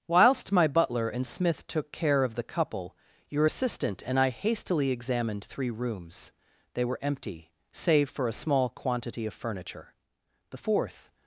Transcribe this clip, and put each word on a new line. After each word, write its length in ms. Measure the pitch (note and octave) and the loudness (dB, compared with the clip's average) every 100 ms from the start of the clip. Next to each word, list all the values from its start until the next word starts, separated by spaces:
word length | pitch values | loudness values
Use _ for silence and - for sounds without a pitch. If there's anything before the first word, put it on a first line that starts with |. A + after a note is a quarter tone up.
| - | 4
Whilst 440 | E3+ A3 C4+ - | 6 6 6 2
my 160 | G3 D#3 | 4 4
butler 420 | C#3 - A#2 A2+ | 4 2 0 0
and 160 | A#2+ | -2
Smith 420 | C3 - F3 D#3+ - | -6 0 0 0 -4
took 240 | D#3+ - | -6 -6
care 320 | - D#3 C#3 | -2 2 2
of 120 | B2+ | 2
the 80 | A2 | -2
couple, 520 | - - D#3 G#2 F2+ _ _ _ _ | -4 -2 -2 -2 -8 _ _ _ _
your 160 | C#3+ | 2
assistant 580 | D#3 - C4 - B2+ F#2+ - | 2 2 -2 0 -2 -2 -2
and 140 | C3 | 2
I 100 | C3+ | 2
hastily 600 | - G#3+ A#3 - E3 C#3 | 0 -2 -2 -2 0 0
examined 540 | B2 A#2 B2 A#2 G#2 | -2 -2 -2 0 -4
three 260 | - - B2+ | -8 -6 -4
rooms. 640 | A2 B2 G2 E2+ - - _ _ _ _ | -2 -4 -4 -8 -14 -18 _ _ _ _
They 120 | - B2 | -4 -2
were 140 | B2 | -2
empty, 500 | C#3+ C#3+ A2 E2 - _ _ | -4 -4 -6 -10 -14 _ _
save 380 | - - D#3 C#3+ | -4 2 4 4
for 180 | - A#2+ | -2 -4
a 60 | |
small 360 | - D#3+ C#3 B2+ | -2 0 2 2
quantity 560 | - C3+ B2 A#2+ A#2+ A2 | -2 -4 -2 -4 -6 -6
of 80 | |
furniture. 600 | - A#2 G2 F2 D#2+ - _ _ _ _ _ _ | -4 -6 -6 -8 -14 -18 _ _ _ _ _ _
The 80 | - | -8
fourth 540 | - G3+ G#2+ - - _ | 0 0 0 -8 -20 _